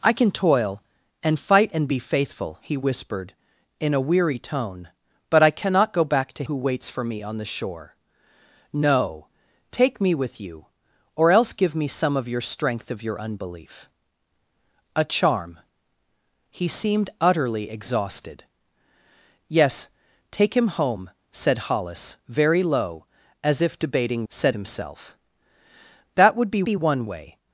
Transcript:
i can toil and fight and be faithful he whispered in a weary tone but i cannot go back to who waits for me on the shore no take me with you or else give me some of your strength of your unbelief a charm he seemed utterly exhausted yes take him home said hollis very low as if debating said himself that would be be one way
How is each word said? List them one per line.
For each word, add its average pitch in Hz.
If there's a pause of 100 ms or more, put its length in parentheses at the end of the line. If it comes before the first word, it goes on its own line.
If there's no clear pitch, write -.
i 226
can 233
toil 120 (400)
and 156
fight 202
and 156
be 131
faithful 117
he -
whispered 127 (460)
in 147
a 139
weary 156
tone 98 (400)
but 156
i 156
cannot 196
go 175
back 139
to -
who 143
waits 131
for 123
me 110
on 110
the 107
shore 87 (760)
no 127 (440)
take 269
me 185
with 131
you 82 (520)
or 165
else 220
give 160
me 151
some 143
of 123
your 120
strength -
of 110
your 110
unbelief 95 (1040)
a 156
charm 95 (880)
he 175
seemed 208 (100)
utterly 127
exhausted 104 (1040)
yes 156 (420)
take 214
him 240
home 117 (220)
said 127
hollis 95 (120)
very 151
low 107 (380)
as 147
if 165
debating 120
said 127
himself 98 (1000)
that 202
would 226
be 202
be 208
one 151
way 80 (180)